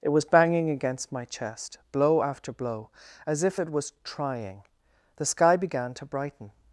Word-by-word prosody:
It - - 0
was 150 0 +4
banging 165 0 +6
against 130 -2 -3
my 125 -3 -7
chest, 110 -2 -9
blow 145 +3 +4
after 140 -1 -4
blow, 115 -4 -7 0.4
as 150 +2 -1
if 190 0 +1
it 175 -4 -3
was 145 -1 -3
trying. 115 -9 -6 0.5
The 150 - -5
sky 165 +4 +6
began 130 -10 -4
to 140 +2 -13
brighten. 140 -6 -8
140 Hz, 170 wpm, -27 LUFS, 125-155 Hz, 0.5 s, banging